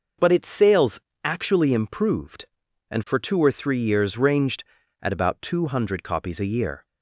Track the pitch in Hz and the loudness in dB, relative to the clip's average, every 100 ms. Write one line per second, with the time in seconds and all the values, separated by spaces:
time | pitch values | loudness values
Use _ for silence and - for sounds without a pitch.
0 | _ _ 175 180 - - 208 202 127 - | _ _ 2 2 0 4 6 6 4 0
1 | _ _ 147 170 - 190 147 117 110 - | _ _ -8 -6 0 2 4 2 -2 -2
2 | 214 113 71 - - _ _ _ _ 113 | -2 -2 -6 -20 -20 _ _ _ _ -6
3 | - 131 - 190 147 - 143 127 113 104 | -2 -4 0 2 2 2 -4 -2 0 0
4 | 101 110 135 143 135 - - _ _ _ | 0 0 2 2 0 -4 -12 _ _ _
5 | 95 90 90 - - 175 160 127 107 95 | -6 0 -2 -2 -6 -4 -4 -4 -4 -6
6 | - 82 92 82 101 117 92 69 _ _ | -6 -6 -6 -6 -4 -2 -4 -6 _ _